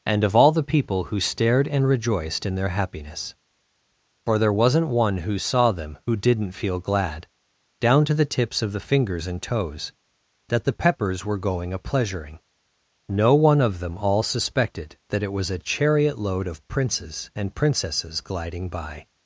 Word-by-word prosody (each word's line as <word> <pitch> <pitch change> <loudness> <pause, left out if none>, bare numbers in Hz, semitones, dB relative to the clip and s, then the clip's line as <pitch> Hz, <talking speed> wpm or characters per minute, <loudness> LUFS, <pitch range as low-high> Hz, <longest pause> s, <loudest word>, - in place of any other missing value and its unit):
And 105 -1 +1
of 105 - +2
all 145 - +9
the 160 -1 0
people 135 - 0
who 105 - -4
stared 120 - +2
and 140 -2 +1
rejoiced 110 -12 0
in 95 -2 -2
their 95 +1 -1
happiness, 90 -6 -5 0.9
for 110 -1 +2
there 110 -1 +3
wasn't 125 +10 +4
one 115 -7 +1
who 100 +4 -3
saw 120 +4 +3
them 75 -6 -9
who 115 - +2
didn't 110 -3 +1
feel 95 -4 -3
glad, 90 -4 -2 0.5
down 135 +6 +5
to 150 0 +1
the 155 0 +3
tips 125 -4 -1
of 105 - -2
the 105 - -4
fingers 100 -11 0
and 90 0 -6
toes, 90 -12 -4 0.6
that 120 -2 0
the - - 0
Peppers 100 - 0
were 105 0 -2
going 90 -2 -4
a 95 - -4
pleasuring, 95 - -4 0.7
no 110 +7 +5
one 150 -1 +6
of 105 -8 +1
them 85 -1 -7
all 100 +1 +1
suspected - - -2
that 105 0 -2
it 100 -1 -4
was 95 -2 -2
a 90 - -4
chariot 150 - +2
load 95 -2 -3
of 80 -3 -10
princes 110 - -3
and 100 -2 -5
princesses 85 - -1
gliding 85 0 -7
by. 80 -3 -9
100 Hz, 180 wpm, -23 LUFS, 90-120 Hz, 0.9 s, all